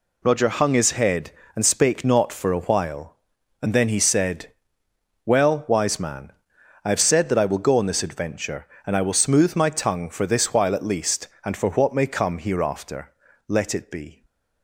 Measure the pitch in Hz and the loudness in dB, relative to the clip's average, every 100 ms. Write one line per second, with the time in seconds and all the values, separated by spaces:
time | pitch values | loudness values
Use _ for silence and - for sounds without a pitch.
0 | _ _ 123 120 120 - 147 127 110 - | _ _ 2 4 2 2 2 4 2 2
1 | 110 87 73 - - - - - 135 113 | 2 0 -4 -20 -12 -2 0 2 2 2
2 | 127 120 - - 98 87 85 104 85 73 | 2 2 2 -2 -2 -2 0 0 0 -8
3 | 71 _ _ _ _ _ 107 120 113 104 | -14 _ _ _ _ _ -2 0 2 2
4 | - 107 92 85 - _ _ _ _ _ | 2 2 0 -4 -12 _ _ _ _ _
5 | _ _ - 127 147 151 143 113 107 - | _ _ 2 4 4 0 0 0 0 -2
6 | 85 67 71 _ _ _ _ _ 107 - | -6 -8 -16 _ _ _ _ _ -2 0
7 | - 160 151 113 104 95 98 131 98 87 | 4 2 2 2 2 2 2 2 2 -2
8 | 87 - 85 - - 71 - - - 98 | -6 -6 -8 -8 -10 -10 -12 -14 -4 -2
9 | 95 95 - 139 175 175 156 151 - 90 | 0 0 2 4 4 2 -2 0 -4 -4
10 | 85 - 95 120 - 117 95 98 104 92 | -8 -4 -2 0 0 2 2 0 -2 -2
11 | - - - _ 101 98 107 107 135 135 | -2 -4 -8 _ -8 -2 -2 2 0 0
12 | 135 - 95 85 98 90 78 71 - 69 | -4 -2 -2 -2 -4 -2 -2 -4 -12 -14
13 | 67 _ _ _ - 104 104 87 - 85 | -14 _ _ _ -2 -2 -2 -6 -6 -12
14 | 76 - _ _ _ _ | -12 -18 _ _ _ _